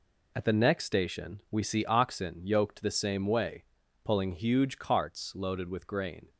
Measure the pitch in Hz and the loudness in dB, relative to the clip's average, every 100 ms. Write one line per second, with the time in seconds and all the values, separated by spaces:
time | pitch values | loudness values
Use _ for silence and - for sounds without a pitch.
0 | _ _ _ 120 113 107 120 165 - 101 | _ _ _ -2 2 6 6 4 2 0
1 | 90 - 82 101 _ 107 104 110 - 113 | 0 -4 -10 -12 _ -2 0 0 2 2
2 | 127 - 90 80 92 104 104 - 104 - | 2 -2 -8 -6 0 2 2 -2 -4 -2
3 | 104 98 98 113 90 - _ _ _ _ | -2 0 0 0 -2 -8 _ _ _ _
4 | - 104 95 87 113 127 135 - - 113 | -2 0 0 -2 0 2 2 -2 0 0
5 | 78 - - - 95 92 87 90 - 101 | 0 -8 -12 -6 -4 -4 -4 -8 -4 -4
6 | 95 80 - | -4 -8 -18